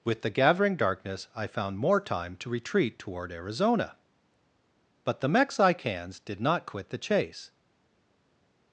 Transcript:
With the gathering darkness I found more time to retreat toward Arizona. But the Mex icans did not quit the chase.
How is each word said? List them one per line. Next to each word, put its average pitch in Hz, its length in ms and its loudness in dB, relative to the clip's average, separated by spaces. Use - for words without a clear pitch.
With 113 200 -2
the 120 80 0
gathering 175 440 4
darkness 95 600 0
I 110 100 -4
found 98 320 -4
more 185 220 2
time 90 380 -4
to - 120 -12
retreat 120 480 0
toward 87 340 -10
Arizona. 110 680 -2
But - 160 -2
the 131 80 0
Mex 247 320 2
icans 101 600 0
did 98 200 -10
not 151 260 0
quit 98 240 -10
the 123 80 -6
chase. 139 540 -2